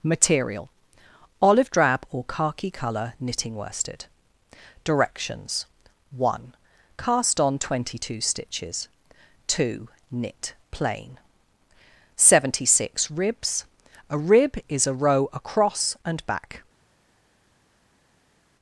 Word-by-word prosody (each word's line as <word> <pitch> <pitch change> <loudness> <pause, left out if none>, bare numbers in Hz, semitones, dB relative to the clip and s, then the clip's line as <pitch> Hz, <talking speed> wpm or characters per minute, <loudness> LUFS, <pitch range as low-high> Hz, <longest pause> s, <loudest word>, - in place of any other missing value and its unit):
Material: 160 -3 +2 0.7
Olive 205 +7 +6
drab 145 -7 +2
or 125 -3 -7
khaki 155 +7 -4
color 115 - -6
knitting 120 -2 -4
worsted. 105 -1 -7 0.8
Directions: - - -2 0.4
one, 125 -2 -4 0.4
Cast 240 -6 +1
on 140 -2 +1
twenty 125 -4 -4
two 115 -1 -8
stitches. - - -4 0.6
Two, - - -2 0.2
Knit 120 -1 -8 0.2
plain - - -6 1.0
seventy - - +8
six - - -2
ribs 190 +9 -2 0.5
(a 150 - -3
rib 220 - +4
is 140 -4 +2
a 135 - -1
row 140 0 +2
across 205 +11 0
and 165 -2 -6
back). - - -8
145 Hz, 95 wpm, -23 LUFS, 125-175 Hz, 1.0 s, seventy